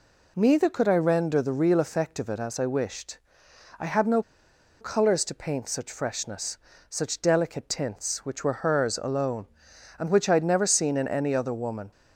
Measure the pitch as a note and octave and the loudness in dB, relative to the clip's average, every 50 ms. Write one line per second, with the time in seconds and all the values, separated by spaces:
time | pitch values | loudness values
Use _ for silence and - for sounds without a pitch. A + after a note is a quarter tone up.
0 | _ _ _ _ _ _ _ F3+ G#3 B3+ D4 D#4 - E4 - - A#3 G#3 F#3+ F3 | _ _ _ _ _ _ _ 2 4 6 6 6 4 2 2 2 2 4 4 4
1 | D#3+ E3+ E3 E3+ E3+ D#3+ D3 D3 B2 C3+ C3 C3+ D#3+ E3+ F3 E3+ D3+ - - E3 | 4 4 2 2 2 2 2 2 2 2 0 2 4 4 4 4 2 0 -2 -4
2 | D#3+ - _ - A#2+ A#2 G#2+ G#2 A#2 A#2 - - B2+ B2+ B2+ C#3 B2 F#2+ - - | -4 -2 _ -8 -4 -4 -4 -4 -4 -6 -4 -4 -4 -2 0 -2 -2 -4 -6 -14
3 | - - - _ _ _ _ _ _ _ - - - - - - - E3 D3 G#3+ | -14 -16 -18 _ _ _ _ _ _ _ -20 -20 -20 -20 -12 -10 -8 -2 0 0
4 | G#3+ A3+ A3+ A3+ G#3+ _ _ _ _ _ _ _ _ _ _ _ - - - A3+ | 2 4 2 0 0 _ _ _ _ _ _ _ _ _ _ _ -14 -4 0 2
5 | A3 G#3+ F#3+ E3 - - D#3+ _ - E3 D3 C3 A#2+ - - - B2 - - - | 4 4 2 2 0 -6 -8 _ -6 -4 -4 -4 -4 -6 -8 -8 -8 -10 -8 -6
6 | C#3+ A#2 - - - - G#2 - - - - _ _ - - - _ _ - - | -6 -4 -4 -6 -8 -8 -8 -8 -8 -10 -10 _ _ -20 -20 -20 _ _ -6 -6
7 | D#3 - - - - E3+ E3 E3+ E3+ - - D3+ - _ - - D3 A#2+ G#2 - | -4 -4 -6 -2 2 2 2 2 2 -2 -6 -12 -8 _ -6 -6 -4 -6 -6 -8
8 | - - - - - C3+ C3+ - - C#3+ B2+ - - D#3+ D#3 C#3+ C3 A#2 - - | -8 -8 -8 -6 -8 -10 -10 -2 -2 -2 -2 0 0 0 2 2 0 0 -2 -4
9 | - C3 C3+ C#3 C#3 C3 A#2+ A2+ G2 _ _ _ _ - - - - - - - | -4 -4 -2 -2 -2 -2 -4 -6 -8 _ _ _ _ -20 -20 -20 -20 -20 -10 -8
10 | E3 D#3+ F#3+ G3+ - - F3 D#3+ D#3+ E3+ F3+ F#3 G3+ F#3+ - - E3 D3 C#3 C#3 | -2 2 2 2 4 4 4 4 4 2 2 2 2 2 2 2 2 2 2 0
11 | C3+ C3 - C#3+ C#3+ C#3+ C3+ C3 B2 B2+ A#2+ A2+ A#2+ A#2 A2+ G#2+ G2+ G2 _ _ | 0 0 -2 -2 0 0 0 0 0 -2 -4 -4 -4 -6 -6 -6 -10 -12 _ _
12 | _ _ _ | _ _ _